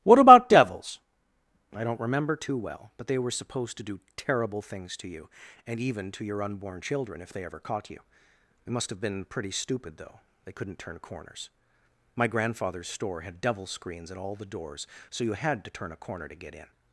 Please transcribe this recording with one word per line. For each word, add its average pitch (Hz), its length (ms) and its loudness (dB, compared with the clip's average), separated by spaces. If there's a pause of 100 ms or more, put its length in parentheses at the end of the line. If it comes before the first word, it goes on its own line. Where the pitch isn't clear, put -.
"What 220 140 12
about 254 320 12
devils?" - 480 6 (720)
"I 107 120 -6
don't 117 160 -2
remember 143 360 0
too 139 220 -4
well, 95 400 -8
but 117 80 -12
they 131 140 0
were 123 100 -2
supposed - 480 -6
to 117 60 -10
do 101 180 -8 (140)
terrible 113 480 -2
things 92 340 -10
to - 100 -12
you 80 220 -12 (380)
and 117 120 -4
even 104 340 -4
to 113 120 -8
your 104 160 -4
unborn 98 400 -6
children 113 400 -4
if 92 100 -16
they 95 140 -8
ever 78 140 -10
caught 107 320 -6
you. - 80 -14 (680)
They 107 60 -8
must 120 180 -2
have 98 100 -8
been 98 260 -4
pretty 98 260 -6
stupid 95 460 -6
though; - 240 -16 (220)
they 95 100 -16
couldn't 95 260 -10
turn 85 180 -12
corners. - 540 -14 (640)
My 120 100 4
grandfather's 110 640 -2
store 90 320 -6
had 87 200 -12
devil 101 260 -2
screens 85 420 -10
at 92 80 -12
all 98 200 -8
the 101 100 -12
doors 82 400 -10 (240)
so - 140 -4
you 110 80 0
had 123 320 -4
to - 60 -14
turn 90 200 -10
a 80 60 -12
corner 82 320 -12
to 73 60 -14
get 78 200 -16
in. 78 120 -18 (260)